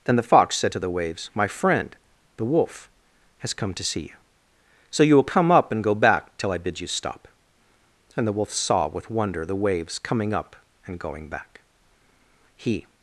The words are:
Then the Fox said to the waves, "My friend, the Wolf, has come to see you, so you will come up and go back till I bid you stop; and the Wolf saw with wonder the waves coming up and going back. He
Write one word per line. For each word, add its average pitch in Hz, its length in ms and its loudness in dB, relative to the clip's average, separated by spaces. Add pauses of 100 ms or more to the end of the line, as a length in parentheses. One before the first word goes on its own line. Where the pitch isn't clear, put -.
Then 127 100 4
the 117 80 2
Fox 117 320 6
said - 180 -2
to - 80 2
the 90 100 6
waves, 85 460 -6
"My 104 140 0
friend, 156 460 -2 (420)
the 113 80 -4
Wolf, 139 440 -2 (500)
has - 140 -8
come 98 200 -6
to 98 100 -10
see 85 200 -6
you, - 120 -16 (760)
so - 120 4
you 151 120 8
will 139 200 4
come 175 160 4
up 160 200 4
and 110 120 -2
go 104 120 0
back 107 420 2
till 101 140 -4
I 90 60 -4
bid 87 220 -6
you 87 80 -10
stop; - 400 -10 (880)
and 127 100 -2
the 107 80 -2
Wolf 104 180 -4
saw 90 360 0
with 87 240 -10
wonder 98 340 -4
the 98 140 -6
waves 92 400 -4
coming 107 340 -4
up 87 220 -6 (320)
and 87 140 -12
going 76 260 -10
back. - 360 -16 (920)
He 104 320 -6 (160)